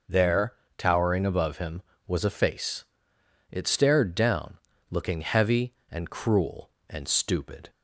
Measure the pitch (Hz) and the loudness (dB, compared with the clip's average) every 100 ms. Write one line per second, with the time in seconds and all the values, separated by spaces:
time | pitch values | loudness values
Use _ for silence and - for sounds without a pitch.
0 | - 92 90 87 107 _ _ - 92 87 | 2 2 4 4 0 _ _ -4 2 2
1 | 90 92 98 90 80 80 85 87 - _ | 2 2 2 0 -2 -2 -6 -8 -12 _
2 | - 87 101 - 85 - - - - _ | -4 -2 -2 0 -2 0 -10 -10 -16 _
3 | _ _ _ _ _ 92 90 - 139 151 | _ _ _ _ _ -8 -4 2 4 4
4 | 101 85 117 87 71 - _ _ _ 87 | 2 2 0 0 -6 -16 _ _ _ -4
5 | - 82 - 113 107 120 123 _ _ 87 | -2 -6 0 2 4 2 0 _ _ -8
6 | 85 - - 104 85 - - _ _ 76 | -8 -4 2 2 2 -6 -18 _ _ -10
7 | 69 - - 87 71 - - _ | -2 -2 0 -4 -4 -16 -18 _